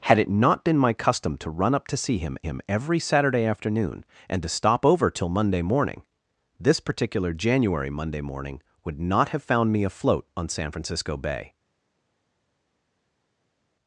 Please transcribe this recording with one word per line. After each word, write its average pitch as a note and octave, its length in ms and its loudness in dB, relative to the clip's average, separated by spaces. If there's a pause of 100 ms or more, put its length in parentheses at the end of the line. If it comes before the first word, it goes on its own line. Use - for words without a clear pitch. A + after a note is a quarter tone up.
Had A2+ 160 6
it G#2+ 120 2
not A2+ 340 4
been D#3+ 160 4
my B2 140 4
custom F#2 440 -2
to - 120 -8
run F#2 260 0
up - 120 -6
to C#3+ 100 -6
see B2+ 200 -2
him D#2 220 -6
him C#2 280 -6
every C#3 300 -2
Saturday C#3 460 2
afternoon G#2+ 600 -2 (240)
and F#2 120 -2
to E2 60 -6
stop A2+ 380 2
over D3+ 240 4
till F2+ 180 -4
Monday F#2 340 0
morning, G#2 400 -2 (560)
this C3 220 2
particular F#2 540 -2
January F#2 560 0
Monday D2+ 320 -4
morning C#2 400 -8 (240)
would D#2 140 -8
not G2 300 0
have D3 140 -6
found A#2 280 2
me G#2 120 2
afloat F#2+ 420 0 (100)
on E2+ 120 -4
San D#2 240 -6
Francisco D#2+ 480 -8
Bay. C2 360 -8 (2250)